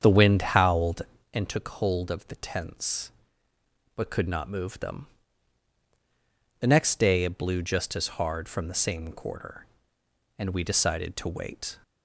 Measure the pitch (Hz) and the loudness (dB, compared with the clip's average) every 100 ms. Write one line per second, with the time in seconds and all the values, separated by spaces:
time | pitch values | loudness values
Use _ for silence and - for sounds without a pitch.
0 | 107 98 104 98 - 101 92 85 85 85 | 8 8 8 6 4 4 6 4 0 -2
1 | - _ _ 117 98 - - - 101 90 | -10 _ _ -6 -4 -6 -8 -4 -2 0
2 | 90 101 - - - 95 87 - - - | -2 -6 -8 -14 -8 -8 -8 -8 -8 -6
3 | - _ _ _ _ _ _ _ _ - | -10 _ _ _ _ _ _ _ _ -8
4 | - - 90 85 82 98 92 - - 50 | -4 -2 0 -2 -4 -6 -6 -6 -8 -8
5 | 139 _ _ _ _ _ _ _ _ _ | -14 _ _ _ _ _ _ _ _ _
6 | _ _ _ _ _ _ 120 151 - - | _ _ _ _ _ _ 4 4 4 2
7 | 104 90 90 90 90 90 87 92 - - | 4 4 0 -2 -2 -2 -2 -4 -2 -6
8 | - - 82 82 80 - 82 85 - 85 | -6 -4 -4 -4 -6 -8 -6 -4 -4 -4
9 | 82 - - 50 - - - _ _ _ | -10 -10 -12 -10 -14 -18 -20 _ _ _
10 | _ _ _ - 98 90 87 - 85 82 | _ _ _ -8 -4 -2 0 0 0 -2
11 | 85 - 85 85 - - - - _ _ | -6 -6 -6 -6 -10 -10 -14 -14 _ _